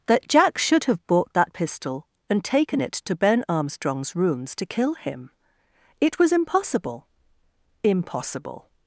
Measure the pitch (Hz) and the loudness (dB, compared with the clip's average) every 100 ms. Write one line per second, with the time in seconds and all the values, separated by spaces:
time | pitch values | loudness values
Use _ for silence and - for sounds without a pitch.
0 | - 233 - 294 359 - - 311 - 196 | 2 0 4 4 4 0 2 2 2 -4
1 | - 175 - 175 - - 165 - 139 135 | 2 2 2 0 0 -2 -6 -6 -8 -8
2 | _ _ _ 208 - 277 311 277 131 - | _ _ _ -2 0 0 0 -2 -4 -6
3 | - 170 202 233 - 165 143 - 151 135 | -6 0 2 2 0 -2 -2 -4 -4 -4
4 | 135 170 180 127 131 - 185 - 262 320 | -6 -2 -2 -2 -6 -10 -6 -2 -2 -2
5 | - 135 127 _ _ _ _ _ _ _ | -8 -10 -16 _ _ _ _ _ _ _
6 | 311 - 339 339 339 381 403 220 131 117 | -2 2 2 2 2 0 0 -2 -4 -12
7 | _ _ _ _ _ _ _ _ 214 185 | _ _ _ _ _ _ _ _ 0 0
8 | - 127 - - 143 123 _ _ | -2 -6 -6 -8 -10 -16 _ _